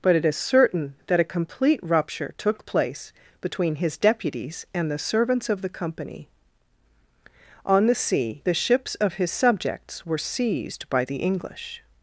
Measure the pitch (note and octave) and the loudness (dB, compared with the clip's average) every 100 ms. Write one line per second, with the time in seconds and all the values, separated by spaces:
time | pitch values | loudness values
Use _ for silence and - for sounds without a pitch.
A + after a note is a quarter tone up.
0 | F#3 E3 D#3 - - C4 C4 F3 C#3+ C#3 | 4 4 4 0 2 6 6 2 -4 -10
1 | - F3 E3 F3+ E3 - C4+ D#4 D#3+ E3 | 0 2 2 -2 -4 0 2 2 2 0
2 | D3+ - C#3+ - G#3 A3 - F3 B2 C#3 | 0 -6 -8 -2 -2 -2 -2 0 0 -6
3 | - _ - _ F#3 - E3+ D3 E3 - | -16 _ -20 _ -8 -2 -2 0 -2 2
4 | G#3 A3 D#3+ A#2+ A#2+ - - F3 D#3+ D3 | 2 2 -4 -6 -8 -10 -8 -4 -2 -4
5 | - A3 A#3 B3+ - G3 F#3+ - E3 E3 | -2 0 2 0 0 -2 -4 -4 -6 -6
6 | D3 - D3 _ _ _ _ _ _ _ | -10 -10 -16 _ _ _ _ _ _ _
7 | _ _ - _ - - - F#3+ A3 B3 | _ _ -20 _ -20 -12 2 4 4 2
8 | - D#3+ A#2 C#3 - E3+ - B3 - - | 0 0 0 -2 -2 -2 2 0 0 -2
9 | G#3 - F3 - B3 G#3+ C#3 - - - | -2 0 -4 2 2 2 -2 -6 -12 -14
10 | E3 D#3 - - B3 D3+ - - - C3 | -6 -4 -4 -2 0 0 -4 -10 -2 -2
11 | B2+ C#3 F#3 F#3+ - - - - _ _ | 0 -2 0 -2 -4 -12 -14 -16 _ _